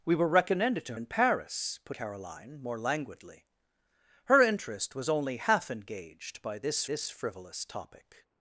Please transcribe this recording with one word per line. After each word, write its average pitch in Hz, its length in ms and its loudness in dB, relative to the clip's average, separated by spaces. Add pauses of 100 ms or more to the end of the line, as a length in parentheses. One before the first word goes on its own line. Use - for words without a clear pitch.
"We 165 120 4
were 165 120 4
recommended 185 600 4
to 117 100 -6
in 113 140 -6
Paris," - 760 0
put - 140 -10
Caroline, 101 680 -10
more 120 200 -4
languidly. 117 680 -4 (800)
Her 269 160 8
interest 202 540 2
was 135 140 -2
only 143 280 2
half - 340 2
engaged 101 720 -10
by 107 160 -6
this 147 260 -2
this 143 260 -6
frivolous 95 560 -8
topic. - 600 -14 (160)